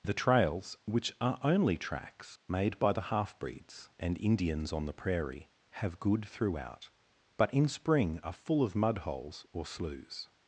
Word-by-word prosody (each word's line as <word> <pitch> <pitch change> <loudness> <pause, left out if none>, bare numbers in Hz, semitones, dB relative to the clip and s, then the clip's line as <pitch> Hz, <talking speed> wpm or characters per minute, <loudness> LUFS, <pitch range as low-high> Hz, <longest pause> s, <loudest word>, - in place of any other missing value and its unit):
The 100 - -1
trails, 105 -6 +4
which 115 +1 0
are 125 +1 +2
only 150 - +5
tracks - - -8
made 95 +4 0
by 105 - +5
the - - -3
half 105 -2 -1
breeds - - -11
and 85 0 -2
Indians 85 -8 +1
on 75 -1 -2
the 75 - -5
prairie, 80 -6 -3 0.3
have 85 +1 -3
good 105 +1 +2
throughout, 80 - -4 0.5
but - - +4
in 140 +2 +6
spring 140 - +2
are 80 - -6
full 150 - +1
of 105 -5 0
mud 110 0 +3
holes 65 -7 -8
or - - -6
sloughs. 75 -6 -8
100 Hz, 165 wpm, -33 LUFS, 80-115 Hz, 0.5 s, in